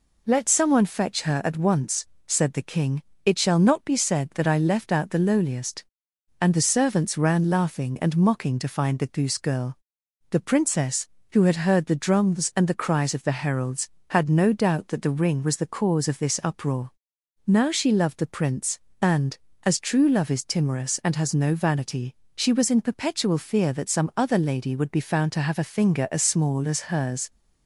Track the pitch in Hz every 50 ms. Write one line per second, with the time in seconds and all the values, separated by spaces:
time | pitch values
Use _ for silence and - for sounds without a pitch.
0 | _ _ _ _ _ 220 240 277 262 - - - 320 311 285 240 208 - - -
1 | 196 - - - - 156 147 139 - 165 160 160 165 196 196 147 131 - - -
2 | - - - - _ - - - 160 139 - 139 - - - 170 147 135 135 147
3 | _ - - _ _ 196 185 - - 196 175 170 180 233 302 320 _ - 277 247
4 | - - 180 147 139 147 _ - 160 160 156 156 160 160 190 220 - - 180 151
5 | 156 190 - 170 180 196 214 214 180 139 123 123 123 - - - - _ _ _
6 | _ _ _ _ _ _ _ _ 180 180 170 165 151 - - 247 269 269 - 175
7 | 156 - - 151 151 160 170 170 170 170 180 185 180 160 - - 135 127 127 -
8 | - 170 156 165 180 214 226 _ - 147 127 127 - 135 - - 139 135 135 131
9 | 143 - - 151 143 135 - - - 156 135 127 123 123 131 _ _ _ _ _
10 | _ _ _ _ _ _ - 160 _ - 254 285 311 - - 165 135 131 - -
11 | - _ - - _ _ - 220 185 180 165 165 160 190 190 185 160 - 160 147
12 | - 185 190 202 208 196 175 185 165 - _ 190 185 170 170 - - - 165 147
13 | 143 139 - 139 _ 147 131 131 147 147 135 131 127 127 127 - - - - -
14 | _ _ - 180 160 147 156 160 180 214 226 - 220 185 165 151 - - - 143
15 | - 151 139 147 170 175 151 135 135 151 151 - 160 - - - 214 190 170 156
16 | 143 156 143 - 151 139 - - - 165 - - - 143 135 127 123 127 _ _
17 | _ _ _ _ _ _ _ _ _ - 196 214 254 302 330 - - 262 220 196
18 | 175 156 - - 160 - - - 160 139 127 135 - - - - _ _ - _
19 | - 185 170 151 139 135 - _ _ - - _ - 196 175 - - - - 254
20 | 285 302 262 208 160 135 139 131 - - - 180 151 135 131 127 131 135 - -
21 | - 180 151 151 160 151 - 147 143 147 160 165 - 165 151 139 131 - - 131
22 | 123 127 _ _ - _ _ - - 254 240 254 247 - 254 233 - - 214 -
23 | - 311 330 - - 208 170 151 - - - 214 185 147 131 143 151 - - 170
24 | 156 160 _ - 254 254 254 185 156 147 135 131 - 131 131 131 151 147 - 156
25 | - - 175 156 156 156 - 165 143 156 165 - 156 - - - 214 202 165 139
26 | 131 - - 156 - - - 165 156 143 139 135 139 151 151 - - - 180 151
27 | 135 127 127 127 - - _ _ _ _ _ _ _